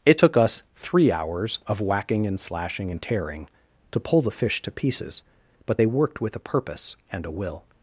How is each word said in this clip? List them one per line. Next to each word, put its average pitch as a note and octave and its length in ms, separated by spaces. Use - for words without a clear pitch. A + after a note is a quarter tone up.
It D#3 120
took D#3 220
us A2+ 260
three E3+ 340
hours E2+ 560
of G#2 140
whacking G#2 460
and F#2+ 120
slashing F2+ 520
and F2 120
tearing D#2 480
to A#2+ 80
pull E3 200
the A#2 100
fish - 320
to G#2 80
pieces, - 520
but A2+ 140
they A2+ 100
worked C3 340
with A2 160
a - 40
purpose - 560
and - 140
a E2 40
will. F2 340